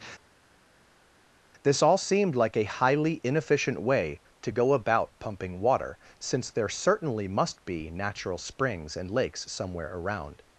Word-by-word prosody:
This 140 Hz, +1 st, +4 dB
all 165 Hz, +5 st, +8 dB
seemed 195 Hz, -3 st, +2 dB
like 115 Hz, -2 st, +2 dB
a 110 Hz, -, +3 dB
highly 140 Hz, -, +2 dB
inefficient 145 Hz, 0 st, +1 dB
way 110 Hz, -, +1 dB, 0.2 s
to -, -, -4 dB
go 125 Hz, +3 st, +3 dB
about 115 Hz, -4 st, +2 dB
pumping 95 Hz, -4 st, -8 dB
water -, -, +2 dB, 0.2 s
since -, -, -3 dB
there -, -, -1 dB
certainly 105 Hz, -3 st, +1 dB
must 110 Hz, -, -1 dB
be 80 Hz, -4 st, -6 dB
natural 100 Hz, +4 st, -5 dB
springs 80 Hz, -2 st, -4 dB
and 90 Hz, -, -7 dB
lakes -, -, -2 dB
somewhere 90 Hz, -1 st, -6 dB
around. 85 Hz, -5 st, -6 dB
110 Hz, 135 wpm, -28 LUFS, 90-140 Hz, 0.2 s, all